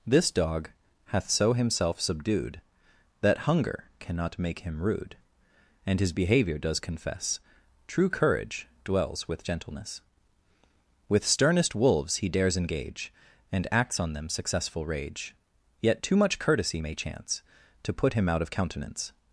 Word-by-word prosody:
This 155 +8 +6
dog 80 -2 -1 0.4
hath - - -2
so 105 +3 +5
himself 115 -9 +1
subdued 100 +7 -1 0.6
That - - +3
hunger - - 0
cannot 85 -1 -5
make 85 -2 -3
him 80 -4 -8
rude, 105 +4 -2 0.7
And 95 -1 +1
his 95 -3 +2
behavior 90 - +3
does 80 +1 -1
confess 85 -3 -4 0.5
True 185 +3 +2
courage - - +1 0.2
dwells - - -1
with - - -6
gentleness. 85 -2 -7 1.1
With 105 0 +3
sternest 165 +2 +5
wolves 105 - +4
he - - -2
dares 95 -1 +2
engage, 90 -2 -5 0.4
And 95 -2 -1
acts 120 +1 +3
on 85 -4 -2
them 75 +2 -8
successful 80 -2 -2
rage. 70 -3 -6 0.5
Yet 115 0 +3
too 190 - +2
much 200 -2 +5
courtesy 150 - +2
may 80 0 -6
chance - - -5 0.4
To - - -2
put 135 - +2
him 100 -6 +2
out 80 0 +1
of 80 - -3
countenance. - - -4
95 Hz, 145 wpm, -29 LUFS, 80-115 Hz, 1.1 s, This